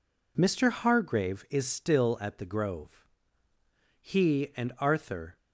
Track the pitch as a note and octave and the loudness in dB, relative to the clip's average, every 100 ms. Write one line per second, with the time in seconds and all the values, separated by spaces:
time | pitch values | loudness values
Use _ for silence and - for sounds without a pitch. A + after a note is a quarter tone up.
0 | _ _ _ - E3+ - B3+ - A3+ A#3+ | _ _ _ 0 0 2 0 2 2 2
1 | F#3 A2 F#2 F#2+ - C#3+ C3 - - C#3+ | 2 -2 -2 -6 -4 -4 -2 -6 2 4
2 | A#2 A#2 G#2 - F#2 G#2 G#2 E2+ D2+ _ | 4 0 -6 -8 -6 -4 -2 -6 -12 _
3 | _ _ _ _ _ _ _ _ _ _ | _ _ _ _ _ _ _ _ _ _
4 | - F#3+ F3 C#3+ C#3+ - B2 - C#3+ D#3 | -4 0 2 2 -2 -6 -8 -2 0 0
5 | - F2+ E2 - _ | -2 -10 -10 -18 _